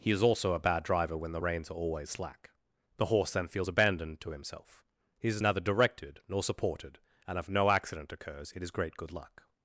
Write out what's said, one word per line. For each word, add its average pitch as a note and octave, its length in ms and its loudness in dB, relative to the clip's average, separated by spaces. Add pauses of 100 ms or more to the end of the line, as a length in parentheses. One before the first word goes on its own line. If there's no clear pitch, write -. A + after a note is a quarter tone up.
He - 80 0
is G#2 140 4
also G#2 320 4
a E2 40 -4
bad E2+ 220 2
driver E2+ 340 0
when D#2+ 160 -6
the E2+ 120 -4
reins E2+ 280 -2
are D#2+ 40 -10
always D#2+ 380 -4
slack; - 400 -10 (440)
the G#2+ 160 0
horse G2+ 220 4
then F2+ 140 -2
feels F#2 200 -4
abandoned F2 540 2
to F2 100 -10
himself; - 540 -14 (340)
he - 80 -4
is G#2+ 160 0
neither G2+ 220 4
directed G2+ 680 0
nor G2 160 0
supported, D#2+ 540 -4 (280)
and F#2 120 -4
if F2 100 -6
no G2+ 220 4
accident F#2 420 0
occurs, D2 400 -12
it F2+ 100 -10
is E2+ 80 -6
great - 280 -4
good D#2+ 160 -12
luck. - 340 -14 (160)